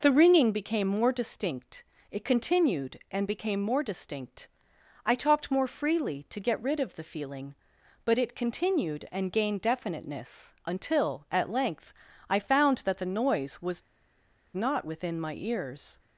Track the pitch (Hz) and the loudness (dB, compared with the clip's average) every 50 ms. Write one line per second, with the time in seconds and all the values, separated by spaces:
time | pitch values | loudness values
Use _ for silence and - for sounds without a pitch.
0 | - 285 254 277 330 349 359 339 254 226 196 214 196 - 220 214 196 190 196 214 | 6 6 8 8 8 8 8 8 6 4 2 0 -4 -2 -2 0 2 2 2 2
1 | 226 247 254 - 226 - - _ - 175 139 127 _ _ - - - _ _ _ | 2 2 2 0 -4 -6 -4 _ -4 -2 -2 -4 _ _ -20 -20 -20 _ _ _
2 | _ _ - 208 - - 247 240 - - 349 359 349 269 180 139 135 131 - - | _ _ -8 -8 0 2 0 0 2 2 2 4 4 4 2 0 -2 -6 -10 -14
3 | - _ - 196 202 190 214 - - 220 202 202 202 208 247 285 285 - 185 - | -14 _ -4 -4 -2 -2 -4 -4 -4 -4 -2 -2 0 0 0 -2 -2 -2 -6 -8
4 | - - 147 139 131 - _ - - _ _ _ _ _ _ _ _ _ _ - | -8 -10 -8 -10 -10 -12 _ -20 -20 _ _ _ _ _ _ _ _ _ _ -4
5 | _ - 247 247 - 294 302 294 - - 269 269 262 254 - - 294 302 330 339 | _ 0 0 2 4 2 2 2 2 0 0 0 0 0 -2 -4 -2 0 0 0
6 | 294 196 143 139 147 _ - 208 190 240 226 - 208 262 302 302 269 190 - - | 0 -2 -4 -6 -8 _ -12 -4 -2 -2 -2 0 -2 -2 0 0 -2 -4 -6 -14
7 | 151 - - 156 147 135 139 135 135 139 139 _ _ _ _ _ _ _ _ _ | -14 -10 -8 -6 -6 -6 -6 -8 -10 -10 -12 _ _ _ _ _ _ _ _ _
8 | _ - 226 240 247 233 - - 240 233 233 - 339 381 381 320 196 160 151 151 | _ 2 2 2 2 -2 -2 -4 -4 -2 -2 0 0 2 2 2 0 0 -4 -6
9 | - - - 196 190 185 - 220 214 208 208 190 - 220 254 254 - 208 170 139 | -8 -6 -4 -2 -2 0 0 0 0 0 -2 -2 0 0 -2 0 -2 -6 -6 -6
10 | - 135 143 120 120 - - - - - _ _ _ 170 180 185 - - 320 302 | -6 -8 -8 -8 -10 -12 -16 -20 -20 -20 _ _ _ -6 -6 -4 -2 0 2 2
11 | 214 151 127 147 - _ - 185 139 - 208 247 269 214 156 - - - - - | 2 0 -2 -6 -8 _ -2 -2 0 0 -2 -2 -2 -2 -4 -8 -14 -20 -20 -20
12 | - - - - - - 190 208 - - 269 277 294 285 262 - - 190 185 - | -20 -20 -20 -20 -4 -2 -2 -2 2 2 4 4 6 4 2 2 0 -4 -2 -2
13 | 190 180 185 214 247 277 233 151 135 143 - - - 180 175 - _ _ _ _ | -4 -4 -2 0 2 2 2 0 -2 -6 -10 -6 -4 -4 -4 -6 _ _ _ _
14 | _ _ _ _ _ _ _ _ _ _ - 185 214 254 294 - - 156 160 - | _ _ _ _ _ _ _ _ _ _ -6 -2 -2 0 -2 -2 -4 -6 -8 -6
15 | - 170 165 165 160 156 139 87 - 220 240 208 151 131 123 147 - - - _ | -4 -4 -4 -4 -4 -6 -6 -6 -4 -4 -4 -4 -4 -8 -10 -12 -14 -16 -16 _
16 | _ _ _ | _ _ _